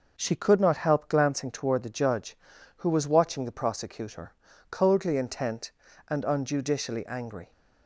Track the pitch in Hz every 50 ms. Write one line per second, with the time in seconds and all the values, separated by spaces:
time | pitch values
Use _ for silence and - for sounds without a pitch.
0 | _ _ _ - - - 180 - - - 208 190 202 175 151 - - 165 151 147
1 | - _ - 151 147 143 139 - - 127 - - - 135 131 127 113 117 107 -
2 | 147 131 123 107 - - - _ _ - - - - - _ _ - 175 160 160
3 | 143 143 151 160 170 160 - 143 131 117 - - 135 117 104 - - - - -
4 | 113 104 - - 85 - _ _ _ _ - _ _ _ - - 185 190 196 190
5 | 190 180 151 135 127 120 - - 139 117 113 117 - - _ _ _ - - -
6 | _ _ 156 143 123 110 147 143 135 120 143 143 131 143 147 131 - - 117 117
7 | - - 123 127 120 117 107 90 87 _ _ _ _ _ _ _ _